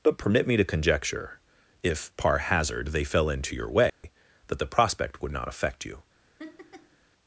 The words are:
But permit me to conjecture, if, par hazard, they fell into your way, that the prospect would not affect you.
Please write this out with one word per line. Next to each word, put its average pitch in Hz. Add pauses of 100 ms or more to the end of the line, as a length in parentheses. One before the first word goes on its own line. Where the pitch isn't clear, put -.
But 156
permit 107
me 123
to 101
conjecture, - (440)
if, -
par 71
hazard, 71
they 76
fell 78
into 69
your 57
way, 95 (360)
that -
the -
prospect -
would 73
not 64
affect -
you. - (1200)